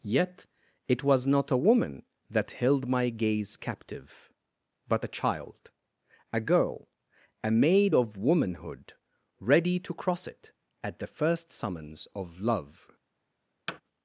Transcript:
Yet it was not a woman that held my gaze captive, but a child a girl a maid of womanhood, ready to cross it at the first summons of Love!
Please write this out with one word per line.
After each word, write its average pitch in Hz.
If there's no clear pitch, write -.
Yet 127
it 127
was 135
not 139
a 135
woman 135
that 107
held 131
my 123
gaze 110
captive, -
but -
a 107
child 85
a 113
girl 113
a 110
maid 170
of 113
womanhood, 92
ready 165
to 180
cross -
it -
at 101
the 104
first 165
summons 78
of 90
Love! 95